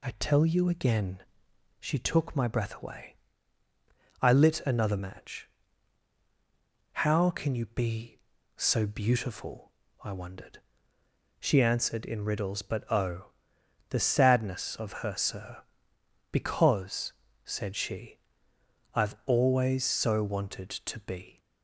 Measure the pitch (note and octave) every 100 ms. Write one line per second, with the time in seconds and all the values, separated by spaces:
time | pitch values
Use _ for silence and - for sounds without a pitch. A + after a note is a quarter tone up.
0 | B2 - - C#3+ D#3+ F3 F3+ E3+ B2+ A2
1 | F#2+ F#2+ - _ _ _ _ _ - C3+
2 | - E3 - C#3+ A#2+ A2 G2 - - -
3 | - _ _ _ _ _ _ _ _ _
4 | _ _ B2+ C3+ D#3 - D3 A#2 A2 G2+
5 | F#2+ - - - - _ _ _ _ _
6 | _ _ _ _ _ _ _ _ _ -
7 | D3+ D#3+ F3+ F3 D3 B2 A2+ - A#2 A2+
8 | A#2 _ _ _ _ - - A#2 G#2 G#2
9 | G#2 B2 B2+ - D#2+ B1+ - _ _ _
10 | G#2+ F#2+ F2+ F#2+ - - _ _ _ _
11 | _ _ _ _ - C#3+ A#2 A#2+ - A2+
12 | - G#2+ G#2 G#2 G2 G2+ - A2 - G#2+
13 | F#2 F2 - _ _ _ _ _ _ A#2+
14 | - - C3 B2 G#2+ F#2 - - A2 -
15 | A2 F#2+ - G#2 G2 A#2+ _ _ _ _
16 | _ _ _ C#3+ - - D#3 G#2 F#2 -
17 | - _ _ _ - - G2+ G2 - -
18 | - - _ _ _ _ _ _ _ -
19 | G#2+ - - A#2+ C3 C3 B2+ C3 - -
20 | A#2+ A2 G#2 G2+ G2 - F#2+ - - -
21 | - F#2 - _ _ _